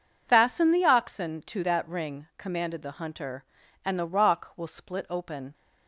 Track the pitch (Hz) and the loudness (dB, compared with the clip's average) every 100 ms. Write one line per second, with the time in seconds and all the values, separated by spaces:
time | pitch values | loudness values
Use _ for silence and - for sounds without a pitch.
0 | _ _ _ 233 240 - 330 349 359 254 | _ _ _ 6 6 4 4 6 6 4
1 | - - 165 156 - 208 175 175 - 175 | 2 -8 -6 -6 -8 -4 0 0 -2 -6
2 | 156 143 151 - 196 175 170 165 139 - | -6 -8 -14 -12 -6 -4 -4 -4 -8 -8
3 | 160 156 139 131 _ _ _ _ 196 185 | -10 -6 -8 -8 _ _ _ _ -4 -4
4 | 170 190 208 170 - - 165 - - 180 | -2 2 4 2 -4 -10 -10 -10 -8 -8
5 | - 175 175 147 135 - _ _ | -4 -6 -6 -10 -10 -16 _ _